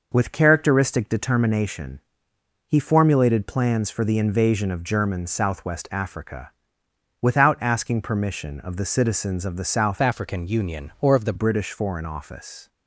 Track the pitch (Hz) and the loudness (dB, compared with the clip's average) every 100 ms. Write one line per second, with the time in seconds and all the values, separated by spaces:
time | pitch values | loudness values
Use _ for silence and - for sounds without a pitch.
0 | _ 123 - - 156 156 151 135 135 123 | _ 0 0 4 6 6 6 4 4 -2
1 | 104 110 - 123 117 107 104 - 69 67 | -2 -4 0 2 2 0 -2 -6 -10 -12
2 | _ _ _ _ _ _ _ 151 - 156 | _ _ _ _ _ _ _ -2 4 4
3 | 156 143 123 113 - 131 123 113 104 - | 6 6 4 2 0 -2 0 0 -2 -2
4 | 110 110 107 104 113 104 101 87 85 107 | 0 0 0 2 2 2 -2 -4 -2 0
5 | 104 90 87 - 101 95 92 85 - 98 | 0 -2 -4 -2 -2 -2 -8 -10 -8 -8
6 | 95 80 - 65 62 _ _ _ _ _ | -6 -10 -12 -14 -16 _ _ _ _ _
7 | _ _ 123 143 143 - 120 117 - 117 | _ _ 0 4 4 4 -2 -2 -2 -4
8 | - 104 101 - 76 71 90 87 82 - | -2 -2 -2 -4 -10 -8 -8 -6 -4 0
9 | 117 104 101 92 92 87 92 117 107 95 | 0 0 -4 -4 -4 -6 -4 0 -2 0
10 | 131 - 101 92 87 113 92 78 71 - | -2 -2 -6 -6 -2 -2 -2 -6 -12 -2
11 | 143 135 110 95 110 107 98 - 101 85 | 2 2 0 0 0 0 -4 -4 -4 -2
12 | 80 76 - - - - - _ | -6 -8 -10 -16 -16 -20 -20 _